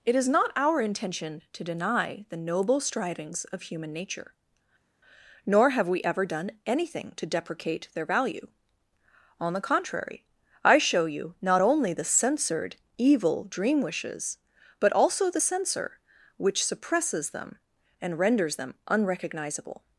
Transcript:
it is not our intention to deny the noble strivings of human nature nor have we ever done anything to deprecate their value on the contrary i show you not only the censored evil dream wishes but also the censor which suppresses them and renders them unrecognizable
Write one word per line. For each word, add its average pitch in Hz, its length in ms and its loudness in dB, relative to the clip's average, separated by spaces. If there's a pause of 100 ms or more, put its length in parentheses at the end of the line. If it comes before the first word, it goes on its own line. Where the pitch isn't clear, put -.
it 240 120 2
is 262 120 2
not 339 280 4
our 294 260 2
intention 185 600 -4 (100)
to - 100 -12
deny 175 680 -2
the - 80 -8
noble 180 420 2
strivings 170 720 -6
of 185 120 -8
human 160 300 -8
nature - 400 -10 (1120)
nor 214 240 6
have 240 160 2
we 180 160 0
ever 185 240 0
done 165 240 -6 (160)
anything 302 500 -4
to 175 100 -6
deprecate 165 680 -6
their 160 120 -6
value 220 420 -2 (920)
on 170 140 -2
the 196 80 -2
contrary - 640 -2 (400)
i 226 140 10
show 180 260 2
you 156 360 -6
not 185 220 4
only 240 320 4
the 156 120 -6
censored - 720 0 (200)
evil 233 480 4
dream 240 380 0
wishes - 560 -6 (400)
but - 140 4
also 359 360 4
the 330 140 -2
censor - 580 -4 (380)
which - 280 0
suppresses - 680 -4
them - 260 -12 (440)
and 175 180 -6
renders 190 380 2
them 131 200 -10 (140)
unrecognizable 180 960 -2 (140)